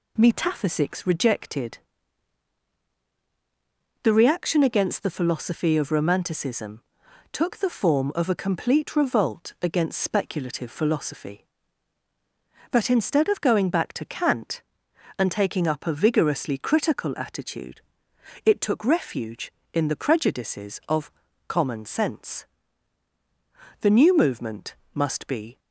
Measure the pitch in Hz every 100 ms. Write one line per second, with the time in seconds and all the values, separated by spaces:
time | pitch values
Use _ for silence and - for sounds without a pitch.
0 | _ - 233 - 349 - 180 - 147 -
1 | - 170 233 - - 143 120 - _ _
2 | _ _ _ _ _ _ _ _ _ _
3 | _ _ _ _ _ _ _ _ _ _
4 | 226 214 240 349 - 302 269 214 190 -
5 | 196 - 170 160 - 170 170 156 139 156
6 | 156 185 175 160 135 120 107 110 _ _
7 | _ - _ - 349 - 370 - 180 143
8 | 135 170 170 175 190 185 240 294 285 294
9 | 269 233 143 104 - - 175 175 165 -
10 | - 208 - 156 127 - 120 - 151 156
11 | - - 101 101 _ _ _ _ _ _
12 | _ _ _ _ _ _ - 247 - 240
13 | - 285 320 403 269 214 190 170 - -
14 | - - 349 117 - - _ _ _ _
15 | - - 190 208 190 190 170 147 - 147
16 | 208 240 151 143 - 139 - 311 - 269
17 | 147 - 131 - - - - - _ _
18 | _ _ - - - - - 165 226 339
19 | - 147 113 117 - _ _ 165 151 151
20 | - 330 208 131 113 - 101 - - 156
21 | - _ _ _ _ 180 139 113 107 -
22 | 190 107 - - - _ _ _ _ _
23 | _ _ _ _ _ _ - _ 208 214
24 | 320 359 151 120 117 107 - - _ -
25 | 143 - - 123 107 - _